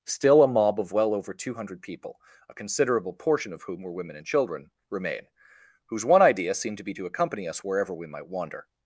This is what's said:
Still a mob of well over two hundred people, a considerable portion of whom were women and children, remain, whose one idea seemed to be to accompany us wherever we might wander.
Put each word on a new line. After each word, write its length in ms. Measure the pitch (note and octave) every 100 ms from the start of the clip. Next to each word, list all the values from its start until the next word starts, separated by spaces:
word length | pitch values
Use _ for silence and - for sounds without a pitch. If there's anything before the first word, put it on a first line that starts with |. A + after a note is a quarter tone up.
Still 380 | - - C#3 D3
a 40 | C3+
mob 320 | A#2 G#2 G#2
of 120 | F2+
well 220 | G2+ A2
over 200 | G#2+ F#2+
two 200 | F#2+ C3
hundred 280 | A#2 G2+ F2+
people, 380 | - F2 - - _ _ -
a 40 |
considerable 600 | - G#2 - B2+ A#2 F#2
portion 400 | F2 - D3 G#2+
of 100 | E2
whom 180 | - F2+
were 100 | F#2
women 240 | F2 F2
and 100 | D2
children, 460 | D#2+ D3 A#2 D2+ C#2+ _ _
remain, 380 | G2 F2+ B1 _ _ _ - _ _
whose 180 | _ A2+
one 180 | A2+ F#3
idea 320 | F3+ G2+ F2
seemed 240 | G2 A2+ G#2
to 60 |
be 100 | G2
to 100 | G2
accompany 420 | F2 F2+ E3+ G2+ F2
us 160 | D#2
wherever 300 | G2 F#2+ F#2+
we 140 | E2+ E2
might 200 | D2 D2+
wander. 400 | F#2 E2 D2+ - _